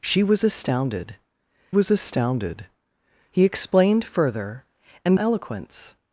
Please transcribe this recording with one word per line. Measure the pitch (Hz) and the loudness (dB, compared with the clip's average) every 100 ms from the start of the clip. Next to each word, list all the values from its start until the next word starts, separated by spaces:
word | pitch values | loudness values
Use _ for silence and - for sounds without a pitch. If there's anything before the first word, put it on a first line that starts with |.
She | - 185 | 0 0
was | 202 208 | 2 2
astounded | 220 - - 127 135 101 87 - _ _ _ _ _ | 2 -2 -2 -2 -2 -4 -10 -16 _ _ _ _ _
was | 196 196 | 0 2
astounded. | 208 - - 120 127 95 80 - _ _ _ _ _ _ | 0 0 -2 -2 -2 -4 -8 -16 _ _ _ _ _ _
He | - | 2
explained | 190 - - 190 190 220 | 2 2 2 4 4 2
further, | - - 143 110 101 120 _ _ _ - - | 0 0 0 0 -8 -10 _ _ _ -6 2
and | 185 | 2
eloquence. | 110 113 - 104 - - - _ _ | 2 -2 -4 -10 -10 -16 -20 _ _